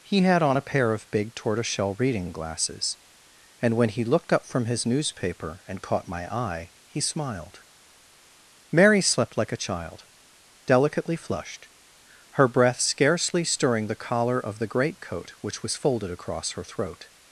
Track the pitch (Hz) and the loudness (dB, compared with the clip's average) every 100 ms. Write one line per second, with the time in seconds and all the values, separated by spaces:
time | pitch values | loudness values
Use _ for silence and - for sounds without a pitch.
0 | - 202 185 175 151 131 - 143 117 110 | 2 4 6 6 4 2 2 2 2 2
1 | - 110 107 - 120 107 113 - 101 98 | 0 -2 -2 -4 -2 -2 -2 -2 -2 0
2 | 127 113 87 87 80 80 - 101 - - | 0 0 -4 -6 -8 -6 -6 -4 -8 -8
3 | - - - - - - 120 113 117 110 | -18 -20 -20 -20 -20 -2 0 2 2 0
4 | 113 160 - 160 - 131 117 120 117 131 | 0 0 2 0 0 -2 -2 -2 0 0
5 | 156 - 92 85 80 87 - 92 - 101 | -2 -4 -6 -4 -10 -10 -12 -12 -2 -4
6 | - 87 87 113 113 82 85 - - 151 | -2 -8 -6 -4 -4 -6 -10 -18 -10 -6
7 | - 160 143 98 80 - - - - - | -4 -4 -6 -8 -12 -18 -20 -20 -20 -20
8 | - - - - - - _ 156 202 208 | -20 -20 -20 -20 -20 -20 _ 6 8 6
9 | - - 117 - 107 120 - 90 82 90 | 2 0 0 -2 -4 -4 -4 -6 -6 -14
10 | - - - _ _ - - 127 147 - | -20 -20 -20 _ _ -12 2 4 4 0
11 | 165 165 - 90 - - - _ - - | -4 -6 -4 -6 -6 -16 -20 _ -20 -20
12 | - - - - 131 127 123 123 - - | -20 -20 -6 4 4 6 4 4 -4 2
13 | 143 170 - 175 160 - 139 113 107 110 | 2 2 0 -2 -2 0 2 2 -2 -6
14 | - 120 117 123 107 104 113 123 151 185 | -2 0 0 0 -4 -6 -2 0 0 -2
15 | - 87 - - 107 - 113 - 151 117 | -10 -10 -10 -10 -10 -8 -8 -2 0 0
16 | 98 90 - 82 - - 85 - 95 85 | -4 -8 -8 -6 -6 -10 -10 -6 -6 -8
17 | - - - | -20 -20 -20